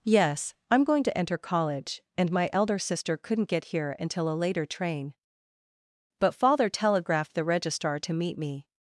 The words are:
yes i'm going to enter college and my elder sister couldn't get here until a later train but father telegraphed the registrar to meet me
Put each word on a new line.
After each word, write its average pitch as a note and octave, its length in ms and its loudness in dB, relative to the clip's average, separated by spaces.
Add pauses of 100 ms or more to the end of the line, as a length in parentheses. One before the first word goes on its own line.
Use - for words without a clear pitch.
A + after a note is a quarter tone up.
yes F#3 520 2 (160)
i'm C4 120 6
going D4 200 2
to - 140 -2
enter F3 200 -2
college D#3 640 -4 (160)
and F3 140 2
my F3+ 200 0
elder G3+ 280 0
sister E3 380 -2
couldn't A3 320 -2
get E3 160 -2
here D3 340 -4
until D#3+ 320 -2
a - 20 -2
later E3+ 320 -2
train D3 480 -6 (1040)
but F#3+ 140 4
father C4 360 4
telegraphed F3 640 0
the E3 80 0
registrar D#3+ 560 -2
to E3 140 -4
meet E3+ 240 -2
me C#3+ 300 -6 (180)